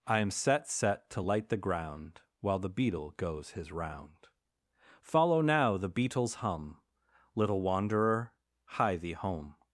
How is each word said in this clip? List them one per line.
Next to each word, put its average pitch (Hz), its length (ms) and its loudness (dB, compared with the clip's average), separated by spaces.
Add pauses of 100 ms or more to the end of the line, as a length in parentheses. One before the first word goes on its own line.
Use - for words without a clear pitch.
'I 110 120 4
am 101 120 2
set 139 360 0
set - 440 -2
to 101 100 -6
light 101 300 0
the 110 80 0
ground, 82 640 -6 (180)
While 98 200 0
the 92 100 -4
beetle 90 480 -2
goes 80 320 -6
his 78 200 -10
round: 78 600 -10 (720)
Follow 160 400 4
now 151 340 4
the 92 140 -2
beetle's 123 460 0
hum; 78 440 -4 (560)
Little 104 240 2
wanderer, 107 720 2 (320)
hie 104 320 0
thee 85 160 -6
home! 80 460 -6 (160)